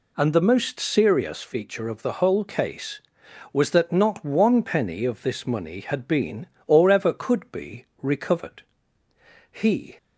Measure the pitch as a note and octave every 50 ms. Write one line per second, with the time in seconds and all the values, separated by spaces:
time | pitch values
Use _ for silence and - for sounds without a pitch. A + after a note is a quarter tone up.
0 | _ _ _ - D3 D#3 D3+ E3+ E3 G#3+ B3+ B3+ A#3+ - - - - - - G#3+
1 | A3 G#3 F#3 C#3 F#2 D#2 D#2 - - - - A2+ G#2+ - - - A2+ A2+ A2 -
2 | - B2 G#2+ - F3+ F#3+ F#3+ G#3 G3+ - - - B2+ D#2+ - - - - - -
3 | _ _ _ _ _ - - - - - - C3+ D3 - - F3 E3+ - E3+ F3+
4 | G#3 A3 F#3+ - - D3 C#3 D#3 G3+ A#3 B3 A#3+ A3+ - - D#3+ A#2 F2+ E2 F#2+
5 | A#2 B2+ A2 - - C3+ A2+ - - B2+ A#2+ G#2+ F2 D#2 E2+ G2 - - C#3+ C3+
6 | B2 - E3 C#3+ G#2 - A2+ A2 - _ _ _ _ - D3+ D#3 F3 F#3 G3 G3
7 | - F3+ - _ - - B3 F#3+ - _ - - D2 D2+ A2 A#2+ _ _ _ _
8 | - C3+ C#3+ D3 - - F3 E3+ - - _ - _ _ _ _ _ _ _ _
9 | _ _ _ _ _ _ _ _ _ _ _ - - A3 F#3+ A#2 - D2 - _
10 | _ _ _